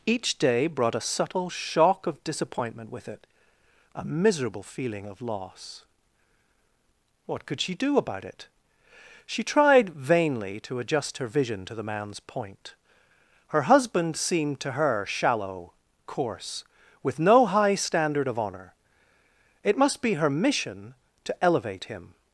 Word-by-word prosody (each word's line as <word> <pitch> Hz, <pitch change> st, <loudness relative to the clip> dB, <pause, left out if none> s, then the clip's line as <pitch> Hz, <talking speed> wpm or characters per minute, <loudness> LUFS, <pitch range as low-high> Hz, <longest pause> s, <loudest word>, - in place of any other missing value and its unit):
Each 230 Hz, +3 st, +1 dB
day 120 Hz, +4 st, +3 dB
brought 125 Hz, -8 st, -1 dB
a 115 Hz, -, -3 dB
subtle 180 Hz, -, -2 dB
shock 170 Hz, +2 st, +2 dB
of 165 Hz, -5 st, -5 dB
disappointment 115 Hz, -7 st, -6 dB
with -, -, -13 dB
it, -, -, -14 dB, 0.7 s
a -, -, -10 dB
miserable 145 Hz, -, 0 dB
feeling 110 Hz, -6 st, -8 dB
of 100 Hz, -3 st, -15 dB
loss. 100 Hz, -6 st, -10 dB, 1.4 s
What -, -, -8 dB
could -, -, -7 dB
she 185 Hz, -, -1 dB
do 270 Hz, +9 st, 0 dB
about -, -, -1 dB
it? -, -, -15 dB, 0.8 s
She 230 Hz, -, -4 dB
tried 280 Hz, -6 st, +6 dB
vainly 135 Hz, -, 0 dB
to 125 Hz, -2 st, -7 dB
adjust 145 Hz, +3 st, -2 dB
her 130 Hz, -, -5 dB
vision 115 Hz, -7 st, -2 dB
to 115 Hz, -, -11 dB
the 115 Hz, -, -8 dB
man's 105 Hz, -1 st, -8 dB
point. -, -, -12 dB, 0.7 s
Her 155 Hz, -1 st, +1 dB
husband 220 Hz, -, +4 dB
seemed 150 Hz, -6 st, -1 dB
to 140 Hz, -, -4 dB
her 135 Hz, -8 st, +1 dB
shallow, 95 Hz, -7 st, -2 dB, 0.3 s
coarse, -, -, -6 dB, 0.4 s
with -, -, -3 dB
no 230 Hz, +9 st, +8 dB
high 205 Hz, 0 st, +3 dB
standard 150 Hz, -7 st, 0 dB
of 120 Hz, -2 st, -4 dB
honor. 95 Hz, -4 st, -6 dB, 0.9 s
It 205 Hz, -, +2 dB
must 280 Hz, 0 st, +3 dB
be 230 Hz, -4 st, +2 dB
her 155 Hz, 0 st, +1 dB
mission 135 Hz, -, -1 dB, 0.3 s
to -, -, -4 dB
elevate 155 Hz, -, +1 dB
him. -, -, -14 dB
145 Hz, 140 wpm, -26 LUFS, 110-180 Hz, 1.4 s, no